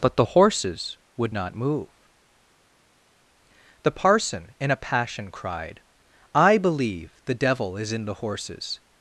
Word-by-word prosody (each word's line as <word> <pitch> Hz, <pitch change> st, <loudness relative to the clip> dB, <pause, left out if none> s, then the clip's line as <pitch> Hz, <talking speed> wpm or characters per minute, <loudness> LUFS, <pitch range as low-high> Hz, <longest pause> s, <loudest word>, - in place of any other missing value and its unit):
But 130 Hz, -, +2 dB
the 125 Hz, -, +3 dB
horses 180 Hz, -, +4 dB, 0.2 s
would 115 Hz, -2 st, -3 dB
not 95 Hz, -2 st, -5 dB
move. 140 Hz, +4 st, -2 dB, 1.9 s
The -, -, +3 dB
parson, 190 Hz, -, +2 dB
in 140 Hz, 0 st, 0 dB
a 135 Hz, -, +2 dB
passion, 120 Hz, -5 st, -3 dB
cried, -, -, -9 dB, 0.5 s
"I 200 Hz, +4 st, +8 dB
believe 125 Hz, -, -2 dB
the 130 Hz, -, -1 dB
devil 125 Hz, -8 st, 0 dB
is 110 Hz, +1 st, -5 dB
in 110 Hz, -1 st, -4 dB
the 105 Hz, -, -8 dB
horses!" -, -, -6 dB
120 Hz, 135 wpm, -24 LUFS, 105-145 Hz, 1.9 s, I